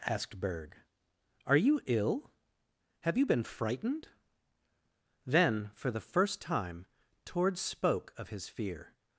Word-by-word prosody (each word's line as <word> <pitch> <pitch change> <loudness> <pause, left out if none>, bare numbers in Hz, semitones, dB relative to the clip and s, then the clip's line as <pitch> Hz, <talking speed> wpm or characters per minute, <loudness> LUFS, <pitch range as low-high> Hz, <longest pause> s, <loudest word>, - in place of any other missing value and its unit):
asked - - -3
Berg. 85 -5 -5 0.7
"Are 140 - +7
you 290 - +5
ill? 120 - 0 0.7
Have 170 +8 0
you 275 - +6
been 120 - +3
frightened?" 220 - -3 1.2
Then 125 -9 +4
for 125 - -3
the 110 - -3
first 195 - +1
time 90 -2 -3 0.4
Tord 180 +1 +1
spoke - - 0
of - - -10
his 100 -5 -7
fear. 95 -9 -7
125 Hz, 125 wpm, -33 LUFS, -, 1.2 s, Are